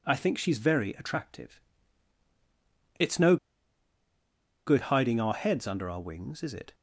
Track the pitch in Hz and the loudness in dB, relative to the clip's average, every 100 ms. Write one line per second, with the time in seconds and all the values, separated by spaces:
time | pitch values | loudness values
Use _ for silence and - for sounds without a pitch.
0 | - 135 185 - - 123 131 156 98 - | -2 0 0 0 -2 0 2 0 -2 -8
1 | - - - - 62 - _ _ _ _ | -6 -6 -8 -18 -18 -20 _ _ _ _
2 | _ _ _ _ _ _ _ _ _ _ | _ _ _ _ _ _ _ _ _ _
3 | 160 - 170 180 _ _ _ _ _ _ | -2 4 6 6 _ _ _ _ _ _
4 | _ _ _ _ _ _ - 139 - 139 | _ _ _ _ _ _ 2 2 4 2
5 | 131 117 110 - 214 151 107 95 92 87 | 2 2 0 0 -2 -2 -4 -6 -6 -6
6 | 87 80 107 151 156 107 - _ | -8 -10 -10 -8 -8 -10 -14 _